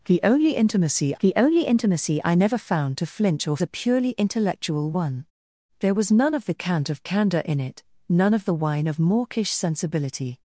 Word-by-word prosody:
The 180 -3 +3
only 285 +8 +4
intimacy 175 - +1
the 190 -2 +3
only 310 +8 +4
intimacy 190 - +1
I 170 - +2
never 205 +7 +3
found 150 - -3
to 170 - -3
flinch 170 -4 -1
or 150 -1 -1
a 175 - 0
purely 250 +1 0
intellectual 185 -8 -2
one. 150 -6 -4 0.5
There 195 -1 +1
was 220 -1 0
none 270 +8 +4
of 285 -8 -3
the 175 - -2
cant 160 -4 -3
of 145 - -5
candour 195 -4 0
in 150 -5 -3
it, 130 0 -8 0.3
none 190 +4 +3
of 215 -4 -1
the 185 - 0
whine 155 -1 -2
of 155 0 -3
mawkish 215 +3 0
sensibility. 150 -7 -3
180 Hz, 185 wpm, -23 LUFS, 155-215 Hz, 0.5 s, only